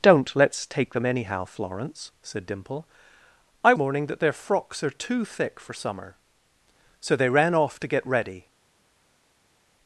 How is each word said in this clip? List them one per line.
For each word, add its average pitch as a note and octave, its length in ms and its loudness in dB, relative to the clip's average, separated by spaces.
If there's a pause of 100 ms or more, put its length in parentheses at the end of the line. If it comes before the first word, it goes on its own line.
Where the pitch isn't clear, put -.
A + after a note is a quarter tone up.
"Don't D#3+ 340 6
let's - 300 2
take - 280 -4
them A#2+ 120 -2
anyhow, G2+ 400 -4
Florence," G2+ 640 -10 (120)
said F#2+ 240 -12
Dimple. G#2 400 -10 (760)
"I B3+ 120 6
morning C#3 320 -2
that - 100 -8
their D3+ 140 2
frocks - 500 -4
are D3+ 80 -2
too B3 340 -4
thick - 360 -6
for - 120 -18
summer." G2 440 -10 (840)
So - 160 0
they C3 140 2
ran D3+ 240 4
off D#3 280 0
to D3 60 -8
get C3+ 200 -2
ready. G2+ 400 -2 (1400)